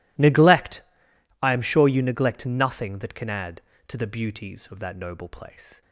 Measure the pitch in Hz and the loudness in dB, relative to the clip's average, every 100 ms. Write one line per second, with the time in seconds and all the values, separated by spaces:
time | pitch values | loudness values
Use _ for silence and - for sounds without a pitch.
0 | _ - 147 139 165 170 - - _ _ | _ 4 4 8 6 6 0 -18 _ _
1 | _ _ _ _ 135 123 117 160 143 135 | _ _ _ _ -2 -2 0 4 4 4
2 | 127 120 127 - 131 123 135 - 104 98 | 0 0 -2 -2 -6 -2 -2 -2 -10 -8
3 | - - 110 104 87 82 _ _ - 113 | -12 -10 -8 -8 -8 -14 _ _ -14 -8
4 | 110 110 113 101 98 92 - 95 92 92 | -8 -4 -6 -6 -14 -16 -18 -12 -12 -10
5 | 90 85 87 - - - - - _ | -12 -12 -14 -16 -18 -20 -20 -20 _